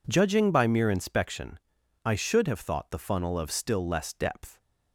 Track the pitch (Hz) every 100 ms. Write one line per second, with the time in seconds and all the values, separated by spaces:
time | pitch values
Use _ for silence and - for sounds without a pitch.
0 | - 170 202 214 208 156 117 113 113 95
1 | - 110 90 - 64 - _ _ _ _
2 | 226 - - 226 190 110 - 76 - -
3 | - 95 87 87 80 - - 101 87 82
4 | - - - - - - _ _ _